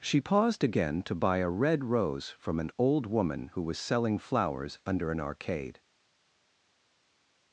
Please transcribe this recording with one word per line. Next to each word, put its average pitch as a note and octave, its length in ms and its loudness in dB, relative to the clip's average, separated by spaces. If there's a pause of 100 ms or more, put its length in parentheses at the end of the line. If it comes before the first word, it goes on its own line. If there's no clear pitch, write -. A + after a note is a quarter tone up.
She - 160 2
paused G#3 460 2
again F2+ 380 2
to - 140 -4
buy F#2 240 2
a F2+ 100 2
red C#3 340 0
rose G2 560 -2
from E2 180 -2
an D#2+ 200 -2
old C3+ 280 2
woman F2+ 480 -2
who F2+ 100 -4
was D#2+ 160 -4
selling A#2 400 0
flowers D2 680 -2
under F2 260 -2
an E2 80 -2
arcade. C#2+ 640 -6 (1700)